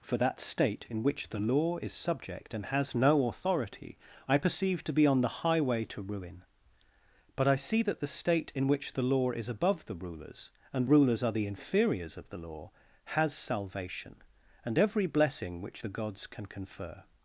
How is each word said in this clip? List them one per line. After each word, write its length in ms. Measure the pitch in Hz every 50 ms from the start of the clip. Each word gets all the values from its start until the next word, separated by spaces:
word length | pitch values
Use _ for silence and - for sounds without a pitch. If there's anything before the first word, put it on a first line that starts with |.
For 160 | - - 123
that 240 | 117 120 127 - -
state 460 | - - - - 156 113 104 - - -
in 140 | 120 110 113
which 260 | 139 - - - -
the 100 | - 104
law 380 | 104 113 127 143 160 170 175
is 160 | 170 - 101 -
subject 600 | - - 175 165 127 - - 87 - - - -
and 120 | 107 101
has 280 | - 131 143 139 - -
no 320 | 120 127 139 156 147 127 117
authority, 680 | - - - 185 185 156 117 - - - - - - _ - - - - -
I 120 | - 135 143
perceive 440 | - 180 - - 190 190 185 156 -
to 80 | - 139
be 140 | 151 151
on 140 | 143 135 131
the 200 | 123 117 - -
highway 440 | - 165 165 165 147 127 120 113 110
to 160 | - - -
ruin; 420 | 98 95 104 101 92 87 87 90 - _ _ _ _ _ _ _ _ _ _ _ _ _ _ _ _ _ _
but 120 | - 135
I 80 | 139 139
see 280 | 135 - - 220 226 220
that 160 | 202 - -
the 80 | -
state 440 | 143 - - - 180 170 165 156 - -
in 120 | 135 135
which 260 | 135 143 139 - - -
the 100 | 135 123
law 280 | 127 135 131 127 127
is 160 | 117 117 110
above 380 | 120 113 104 170 185 196 165 -
the 100 | - 98
rulers, 560 | 82 92 87 82 76 73 - - - - - _ _ _ _ -
and 140 | 131 127
rulers 360 | 123 147 147 143 127 117 110
are 100 | 127 117
the 140 | 104 110 104
inferiors 720 | 101 98 - - - - 196 233 220 135 92 85 80 - 87
of 100 | - -
the 100 | - 90
law, 320 | 82 82 80 76 80 - _ _ _ _ _ _ _
has 280 | - - 156 160 151 -
salvation, 880 | - - - 123 104 101 95 - 98 92 90 - - - - - - - _ _ _ _ _ _ _ _
and 140 | 120 110 147
every 280 | 196 208 - 220 196
blessing 560 | 160 - 151 151 143 - - - 90 87 87
which 220 | 92 - - -
the 80 | - 107
Gods 360 | 98 - 110 107 98 - -
can 220 | - - - 104
confer. 580 | - - 104 95 - - - 95 85 85 95 - _ _ _